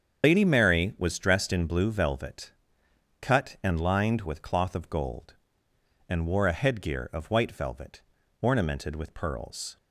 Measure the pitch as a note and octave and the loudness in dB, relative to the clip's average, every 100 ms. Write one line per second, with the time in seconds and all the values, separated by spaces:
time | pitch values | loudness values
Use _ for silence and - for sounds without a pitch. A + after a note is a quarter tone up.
0 | _ _ D3 F#3 G3 C3 G2+ E2+ F#2 - | _ _ 4 6 4 6 6 4 2 -2
1 | F2 - G2 F#2+ - F#2 E2+ E2+ G#2+ G#2+ | -4 0 2 2 2 0 0 0 0 2
2 | D#2 C2+ C2 - - _ _ _ _ _ | 0 0 -10 -14 -20 _ _ _ _ _
3 | _ _ - C3 - - G2 E2 F2 G2 | _ _ 2 2 0 -4 -2 0 0 2
4 | G#2+ A2+ F2+ D2 - F2+ F2+ F2+ - D#2+ | 2 -2 -4 -10 -4 -2 -2 -4 -6 -4
5 | C2+ A1+ - _ _ _ _ _ _ _ | -4 -8 -16 _ _ _ _ _ _ _
6 | - F2 E2 G2 F#2+ E2+ C#3 A2+ E2 C2+ | -6 -4 0 2 2 2 0 -2 -6 -6
7 | - D#2+ D2+ A2+ A#2+ - C2+ A#1+ C2+ - | -6 -10 0 0 0 -4 -8 -8 -16 -18
8 | _ _ _ _ A2+ C3 D#2+ C#2 - D2+ | _ _ _ _ 0 2 0 -2 -6 -8
9 | D#2+ - E2+ A#1+ - - - - _ | -10 -6 -6 -6 -10 -12 -14 -16 _